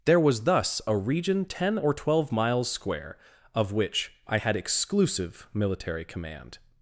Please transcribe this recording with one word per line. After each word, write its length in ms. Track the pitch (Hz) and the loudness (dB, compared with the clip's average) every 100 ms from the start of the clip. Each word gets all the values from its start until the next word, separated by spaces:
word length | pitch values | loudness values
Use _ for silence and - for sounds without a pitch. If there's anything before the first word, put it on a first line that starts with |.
There 140 | - 170 | 6 6
was 260 | 151 117 | 6 4
thus 360 | 123 175 - - - | 2 2 2 -4 0
a 100 | 107 | 0
region 480 | 101 160 175 190 | 0 -2 0 -2
ten 340 | 185 - 185 220 | -2 -2 -2 2
or 160 | 147 | 0
twelve 380 | 143 - 160 147 | 0 0 0 2
miles 400 | 110 113 123 120 | 0 2 0 -2
square 480 | - 98 78 76 - - _ _ | -4 -4 -4 -6 -16 -20 _ _
of 200 | 113 98 | -2 0
which 400 | 104 101 - - _ - | 0 0 -2 -6 _ -4
I 100 | 110 | -2
had 200 | 113 104 | 0 -2
exclusive 920 | - - - 202 190 - 87 - - | -2 -2 0 2 2 2 -4 -10 -8
military 520 | 104 101 92 - 82 85 | -2 -2 -2 -6 -8 -8
command. 540 | 87 82 78 60 - - _ | -10 -10 -12 -16 -20 -20 _